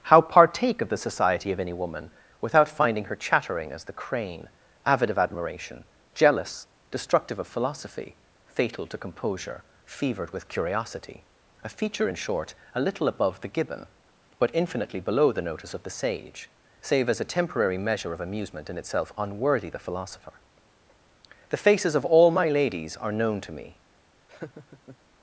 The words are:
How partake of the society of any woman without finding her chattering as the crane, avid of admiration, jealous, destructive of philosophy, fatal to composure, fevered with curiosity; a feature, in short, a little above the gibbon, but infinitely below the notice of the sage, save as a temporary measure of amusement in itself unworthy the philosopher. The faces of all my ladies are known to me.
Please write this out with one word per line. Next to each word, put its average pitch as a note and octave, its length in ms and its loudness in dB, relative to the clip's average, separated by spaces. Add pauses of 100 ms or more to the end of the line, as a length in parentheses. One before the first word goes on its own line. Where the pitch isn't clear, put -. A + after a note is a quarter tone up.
How D#3+ 180 10
partake F3 600 6
of - 80 -4
the G#2 80 0
society F#2 540 0
of F#2 80 -2
any F2 140 -4
woman E2 380 -6 (300)
without D3+ 260 4
finding G#2+ 380 0
her G#2 100 -6
chattering E2+ 560 -2
as D2 120 -10
the - 100 -12
crane, F#2+ 560 -8 (360)
avid B2+ 240 4
of G2 100 0
admiration, E2 640 -4 (320)
jealous, C3+ 520 2 (220)
destructive - 500 0
of F#2 80 -6
philosophy, - 720 -6 (300)
fatal A2 400 -2
to - 100 -10
composure, - 680 -6 (220)
fevered G2+ 460 -4
with - 180 -10
curiosity; G2+ 760 -4 (400)
a - 60 -8
feature, - 400 -4
in F2+ 60 -4
short, F2 400 -4 (200)
a B2 60 -4
little D#3+ 280 0
above F#2+ 340 -2
the G#2 60 -8
gibbon, E2 380 -6 (520)
but A#2+ 160 2
infinitely D3 460 -2
below A#2+ 320 2
the F2+ 100 -2
notice D#2+ 320 -8
of F2+ 100 -10
the F#2 60 -10
sage, - 600 -6 (300)
save B2+ 300 2
as A2 100 0
a A2+ 60 -2
temporary A#2 500 0
measure G2 380 -2
of E2+ 60 -10
amusement F2+ 500 -8
in F2 80 -6
itself E2 400 -4
unworthy G#2 500 -2
the D2+ 100 -10
philosopher. - 540 -10 (1200)
The C#3+ 80 -2
faces G3 360 4
of C3+ 120 0
all E3 240 8
my E3 180 2
ladies G#2 480 0
are G#2+ 160 -4
known G#2+ 300 0
to - 100 -14
me. C#2+ 240 -14 (1500)